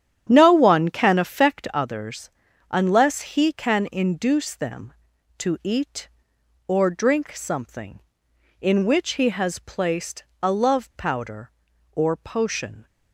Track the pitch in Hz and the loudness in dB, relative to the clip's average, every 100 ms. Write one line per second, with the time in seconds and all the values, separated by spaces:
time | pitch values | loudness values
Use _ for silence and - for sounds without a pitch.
0 | _ _ - 254 330 339 233 160 170 - | _ _ 4 8 8 8 6 6 2 2
1 | 220 185 175 - 277 - - 147 127 110 | 2 2 0 0 0 0 -8 -6 -6 -8
2 | 107 - - _ _ _ _ 185 185 208 | -10 -12 -18 _ _ _ _ -2 2 4
3 | 285 - - - 311 - 247 214 208 185 | 4 0 -6 0 0 -2 -2 -2 -2 -2
4 | 185 160 240 294 - - 127 123 113 _ | -2 0 0 -2 -4 -8 -10 -8 -18 _
5 | _ _ _ _ 185 160 190 240 285 - | _ _ _ _ -4 -4 -2 -4 -4 -10
6 | - _ _ _ _ _ - 190 190 175 | -20 _ _ _ _ _ -4 0 0 2
7 | 233 294 285 - - 151 120 - 101 104 | 0 0 -4 -14 -8 -8 -8 -14 -14 -18
8 | _ _ _ _ _ _ 185 196 196 320 | _ _ _ _ _ _ 0 0 2 0
9 | - - 254 190 185 - - - 175 170 | -2 -2 -2 0 -4 -6 -12 -4 -4 -4
10 | - - _ _ 185 196 247 269 - - | -8 -18 _ _ -4 0 0 0 -4 -8
11 | 175 127 110 107 113 _ _ _ _ - | -4 -4 -6 -14 -18 _ _ _ _ -2
12 | 156 160 - 226 226 - 107 107 110 _ | -2 -2 -6 -4 -4 -4 -10 -14 _ _
13 | _ | _